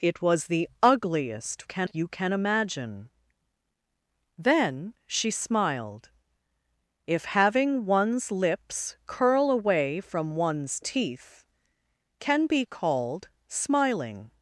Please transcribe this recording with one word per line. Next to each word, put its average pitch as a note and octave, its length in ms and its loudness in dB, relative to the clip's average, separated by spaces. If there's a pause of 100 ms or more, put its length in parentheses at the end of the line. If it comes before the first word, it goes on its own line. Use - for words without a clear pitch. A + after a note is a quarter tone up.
It F3 200 0
was E3+ 260 2
the E3+ 200 0 (140)
ugliest E3 880 0
can F#3 300 -4
you E3 140 -4
can F#3+ 260 -4
imagine. F#3+ 760 -2 (1300)
Then G3 560 2 (120)
she - 240 -2
smiled C3+ 800 -2 (960)
if D#3+ 180 0
having A#3+ 600 2
one's G3+ 460 0
lips - 640 -4 (100)
curl C4+ 440 2
away F3+ 480 2
from D#3+ 380 -4
one's D3+ 460 -2
teeth - 600 -6 (760)
can D4+ 260 2
be G3 180 0
called C3 640 -4 (200)
smiling. D#3 840 -2 (100)